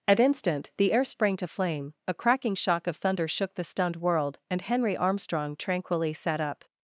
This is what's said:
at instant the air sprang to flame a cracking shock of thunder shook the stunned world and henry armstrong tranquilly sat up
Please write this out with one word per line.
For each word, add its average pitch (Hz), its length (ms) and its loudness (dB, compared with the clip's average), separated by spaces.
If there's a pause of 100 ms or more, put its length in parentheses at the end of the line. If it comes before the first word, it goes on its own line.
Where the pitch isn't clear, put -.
at 202 120 6
instant 214 580 2
the 202 140 4
air 240 120 4
sprang 202 340 0
to 180 100 -4
flame 151 480 -4 (140)
a 180 60 -2
cracking 240 420 0
shock 170 320 0
of 156 80 -2
thunder 180 320 0
shook - 260 -4
the 175 100 -6
stunned 175 340 -2
world 165 420 0 (100)
and 180 120 -2
henry 233 340 0
armstrong 165 600 -2
tranquilly 170 580 -2
sat 156 260 -2
up 147 240 -4 (200)